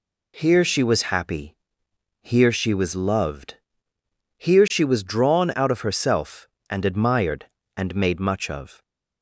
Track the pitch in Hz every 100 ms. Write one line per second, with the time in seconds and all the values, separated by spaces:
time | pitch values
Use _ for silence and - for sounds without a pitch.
0 | _ _ _ - 156 175 170 - 120 110
1 | - 92 87 80 73 _ _ _ _ _
2 | _ _ - 120 120 113 113 98 90 92
3 | 95 107 82 71 - - _ _ _ _
4 | _ _ _ _ 165 190 202 - 147 120
5 | 92 107 131 165 175 - 135 123 107 -
6 | 139 92 80 - - _ _ 98 95 92
7 | 117 127 87 71 - _ _ - 95 92
8 | 92 85 95 95 - 71 67 - _ _
9 | _ _